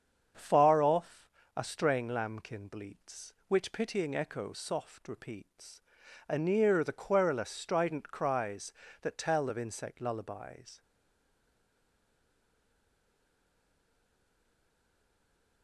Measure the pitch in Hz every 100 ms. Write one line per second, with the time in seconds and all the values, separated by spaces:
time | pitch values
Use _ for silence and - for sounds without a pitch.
0 | _ _ _ - - 151 151 156 147 165
1 | - - - _ _ - - - 156 127
2 | 120 120 110 110 - 104 101 107 101 -
3 | - - - _ _ 190 - - 226 208
4 | 156 143 151 131 104 - - 160 - -
5 | - 113 - 104 - _ - - _ _
6 | - - - 151 165 208 214 185 139 -
7 | - 196 185 127 104 - - 175 170 151
8 | - - 151 131 107 101 - - - -
9 | 156 - - 160 135 113 113 - - -
10 | 123 113 104 101 - - - - _ _
11 | _ _ _ _ _ _ _ _ _ _
12 | _ _ _ _ _ _ _ _ _ _
13 | _ _ _ _ _ _ _ _ _ _
14 | _ _ _ _ _ _ _ _ _ _
15 | _ _ _ _ _ _